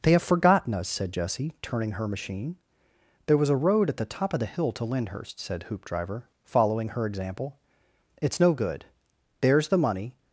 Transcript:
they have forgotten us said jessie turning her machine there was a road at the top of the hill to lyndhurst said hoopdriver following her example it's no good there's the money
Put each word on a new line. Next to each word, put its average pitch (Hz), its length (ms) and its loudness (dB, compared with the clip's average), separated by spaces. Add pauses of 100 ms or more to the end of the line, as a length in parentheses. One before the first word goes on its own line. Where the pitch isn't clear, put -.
they 160 100 6
have 170 100 4
forgotten 180 500 4
us 90 160 -4
said 92 240 -4
jessie 92 500 -4
turning 113 320 -4
her 104 140 -4
machine 101 480 -6 (720)
there 151 100 6
was 147 120 2
a 143 80 4
road 185 320 2
at 135 80 -4
the 113 80 -2
top - 280 -6
of 147 60 -2
the 117 60 0
hill 139 280 -2
to - 120 -4
lyndhurst 113 560 -6
said 90 220 -6
hoopdriver 92 600 -6 (220)
following 110 440 2
her 113 160 -4
example 98 520 -6 (640)
it's - 180 -2
no 175 140 6
good 101 320 -4 (560)
there's 143 260 4
the 190 100 2
money 117 380 -2 (180)